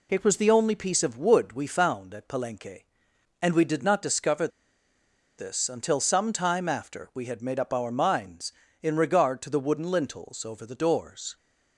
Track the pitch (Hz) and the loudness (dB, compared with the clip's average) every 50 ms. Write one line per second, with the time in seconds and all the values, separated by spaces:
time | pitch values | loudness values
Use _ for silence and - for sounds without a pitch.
0 | _ _ 190 185 - 214 190 - 214 208 220 226 220 220 214 - - 190 175 - | _ _ -4 2 2 2 2 4 4 6 6 6 6 2 -2 -2 -4 -2 -2 0
1 | - 143 113 117 151 214 233 151 104 92 110 127 147 135 - - 180 165 123 101 | -2 -2 -4 -2 4 6 6 6 6 0 -6 -6 -6 -4 0 2 2 2 0 -4
2 | 95 92 98 104 _ _ 143 131 123 117 110 98 - 101 92 - _ _ _ _ | -8 -14 -16 -16 _ _ -6 -4 -4 -6 -10 -12 -14 -14 -14 -14 _ _ _ _
3 | _ _ _ _ _ _ _ _ - 175 170 165 165 139 156 139 - 196 208 202 | _ _ _ _ _ _ _ _ -2 2 4 4 4 4 0 0 2 2 2 2
4 | - 143 - - - 165 151 151 170 147 _ _ _ _ _ _ _ _ _ _ | 0 -4 -4 0 0 0 0 0 -2 -4 _ _ _ _ _ _ _ _ _ _
5 | _ _ _ _ _ _ _ _ 98 95 - - - - 127 117 - - 151 135 | _ _ _ _ _ _ _ _ -12 -8 -4 -4 -4 -4 -6 -8 -2 0 0 2
6 | - - 185 185 214 226 208 - 180 175 175 185 180 170 143 117 - - - - | 2 2 2 2 0 0 -4 -2 0 0 0 0 -2 -2 -4 -4 -6 -10 -16 -16
7 | - - _ 131 123 123 120 95 117 127 131 131 127 - 131 123 123 117 120 131 | -16 -10 _ -10 -8 -6 -8 -6 -4 -4 -2 -2 -2 0 -2 -2 -2 -2 0 0
8 | 156 190 185 131 101 92 85 85 - - _ _ _ _ _ _ - 160 151 156 | 2 2 2 0 -4 -8 -16 -12 -12 -12 _ _ _ _ _ _ -4 -2 2 2
9 | 160 139 185 180 156 131 131 123 - 139 131 147 131 143 151 143 160 175 185 175 | 2 4 6 4 4 4 0 -4 -6 -2 -2 0 2 0 0 0 0 -2 0 0
10 | 147 123 - 90 - - - - - 113 110 104 113 110 123 - 160 165 160 117 | 0 -2 -6 -14 -14 -14 -14 -12 -10 -10 -10 -12 -12 -14 -6 -2 2 2 2 2
11 | 85 95 - - - - - _ _ _ _ _ _ _ _ | 0 -8 -18 -14 -14 -14 -14 _ _ _ _ _ _ _ _